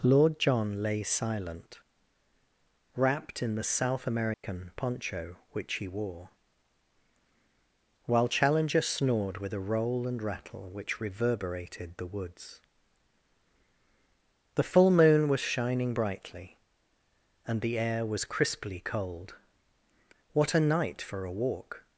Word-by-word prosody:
Lord 150 +5 +6
John 110 -6 +2
lay 105 0 -1
silent, 95 -7 -3 1.2
wrapped 130 +2 0
in 115 -3 -1
the 110 +1 -3
South 130 +2 0
American 110 -6 -3
poncho 90 -9 -5 0.2
which - - -4
he 100 - -5
wore, 95 -2 -7 1.8
while 120 0 +4
Challenger 155 +5 +3
snored 110 - 0
with 100 +1 -7
a 105 - -3
roll 115 +5 -1
and 125 -1 -4
rattle 95 -2 -7
which 100 0 -5
reverberated 95 -6 -4
the 90 - -7
woods. 90 -2 -10 1.9
The - - +3
full 185 +1 +7
moon 155 -4 +8
was 135 -1 +3
shining 125 0 0
brightly, 95 -5 -5 0.9
and 115 -2 -2
the 115 +1 -1
air 115 0 -1
was 105 -2 -2
crisply 95 -4 -2
cold. 95 -4 -6 1.0
What 150 +2 +2
a 165 - +6
night 155 +1 +1
for 95 -2 -7
a 90 - -7
walk! 120 +8 -4
110 Hz, 115 wpm, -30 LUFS, 95-125 Hz, 1.9 s, moon